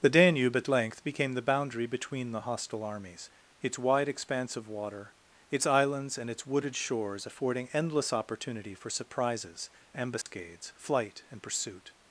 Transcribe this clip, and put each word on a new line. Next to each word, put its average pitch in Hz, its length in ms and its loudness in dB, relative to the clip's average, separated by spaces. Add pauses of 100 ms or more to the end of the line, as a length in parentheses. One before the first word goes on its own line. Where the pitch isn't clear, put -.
The 143 80 8
Danube 139 480 8
at 120 100 0
length 120 360 2
became 139 300 -2
the 127 100 -2
boundary 131 420 0
between 123 460 -4
the 110 100 -4
hostile 113 420 -6
armies, 101 460 -10 (320)
its - 160 -2
wide 135 320 4
expanse 127 480 -4
of 110 100 -8
water, 104 460 -8 (380)
its 143 160 2
islands 139 500 4
and 117 100 -6
its 117 160 -6
wooded 135 320 0
shores 101 520 -4
affording 127 440 -2
endless 151 400 0
opportunity 110 640 -4
for 110 160 -10
surprises, 117 800 -4 (240)
ambuscades, 110 840 -8
flight 120 540 -2
and 110 140 -16
pursuit. - 480 -6 (180)